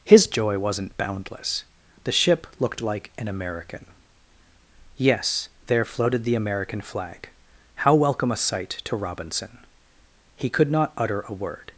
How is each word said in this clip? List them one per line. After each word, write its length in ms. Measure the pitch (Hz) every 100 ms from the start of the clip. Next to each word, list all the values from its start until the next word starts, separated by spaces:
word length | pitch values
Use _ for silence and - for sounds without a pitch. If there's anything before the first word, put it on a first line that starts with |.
His 240 | - 214 -
joy 300 | - 107 98
wasn't 380 | 104 98 98 -
boundless. 680 | 98 98 95 - - - - _ _ -
The 80 | -
ship 360 | - - 170 - -
looked 220 | 123 -
like 300 | 113 104 - -
an 100 | 110
American. 580 | 98 90 85 85 - - - _ _ _ - - - _ - - -
Yes, 520 | 131 110 - - - - -
there 180 | 117
floated 380 | 113 - 120 123
the 120 | 113
American 460 | 117 104 101 95 107
flag! 480 | - 104 90 - - - _ - _
How 200 | - 139
welcome 360 | 151 147 131 123
a 60 | 110
sight 320 | - 101 92 -
to 120 | - 110
Robinson. 600 | 95 87 82 - 95 - - - _ - - _ _
He 140 | - 127
could 220 | - 147
not 220 | 156 156 -
utter 280 | 110 104 -
a 60 |
word. 340 | 95 95 - -